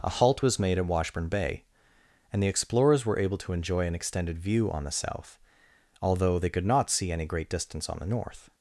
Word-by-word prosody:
A - - -1
halt 125 +3 +4
was 130 -6 +3
made 95 -2 +2
at 90 - +1
Washburn 85 -1 -2
Bay, 100 +2 -3 0.7
and 100 - -1
the 100 - +3
explorers 125 +8 +4
were 105 -2 0
able 100 0 0
to 90 - -7
enjoy 90 +1 -1
an 85 -1 -2
extended 85 -1 -4
view 105 +3 +1
on 75 -2 -5
the 70 - -8
south, - - -5 0.6
although 95 -1 +2
they 90 +1 0
could 90 +1 -2
not 135 +6 +4
see 95 -3 +2
any 80 -1 -3
great 80 0 -5
distance - - -5
on - - -6
the - - -10
north. 105 0 -5
95 Hz, 215 wpm, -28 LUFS, 85-105 Hz, 0.7 s, halt